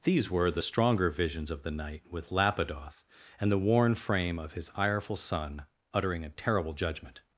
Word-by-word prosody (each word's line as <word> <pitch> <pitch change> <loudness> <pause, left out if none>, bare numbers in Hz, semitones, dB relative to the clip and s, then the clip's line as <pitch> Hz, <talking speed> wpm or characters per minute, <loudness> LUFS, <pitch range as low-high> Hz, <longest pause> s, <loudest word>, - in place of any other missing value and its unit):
These 160 - +3
were 90 0 +3
the 85 -1 0
stronger 115 -2 +4
visions 80 0 -3
of 80 -3 -6
the 80 - -5
night 75 +1 -8
with 85 -1 -9
Lapidoth, 100 +2 0 0.4
and 100 - +2
the 100 - +4
worn 115 +4 +5
frame 90 -6 -1
of 80 -1 -9
his 85 -1 -8
ireful 105 +1 0
son 75 -6 -3 0.3
uttering 95 -5 -1
a 75 - -10
terrible 85 0 -1
judgment. 75 - -5
90 Hz, 180 wpm, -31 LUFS, 80-100 Hz, 0.4 s, worn